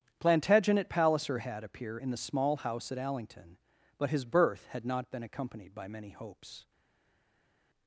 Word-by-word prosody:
Plantagenet 200 +4 +5
Palliser 155 -5 +2
had 110 -2 -8
appear 110 +1 -9
in 130 +2 -5
The 120 - -4
Small 140 +4 0
House 120 -2 -6
at 130 - -5
Allington, 115 -10 -7 0.4
but 145 0 -2
his 145 -4 -1
birth 170 +8 +3
had 125 -2 -8
not 125 0 -3
been 125 -2 -7
accompanied 110 -5 -9
by 100 -2 -10
many 105 0 -12
hopes. - - -14
130 Hz, 155 wpm, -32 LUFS, 115-150 Hz, 0.4 s, Plantagenet